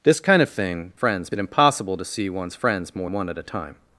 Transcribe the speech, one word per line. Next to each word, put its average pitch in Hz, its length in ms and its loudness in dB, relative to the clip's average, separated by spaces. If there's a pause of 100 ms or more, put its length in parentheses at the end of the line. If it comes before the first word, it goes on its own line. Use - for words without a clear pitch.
This 156 160 6
kind 190 220 6
of 139 80 4
thing 90 460 -6
friends 101 400 -2
it 101 60 -2
impossible 101 580 2
to 90 80 -8
see 98 240 -4
one's 90 260 -6
friends 95 400 -2
more 92 160 -6
one 98 180 -4
at 80 100 -6
a 85 40 -10
time. 76 320 -8 (240)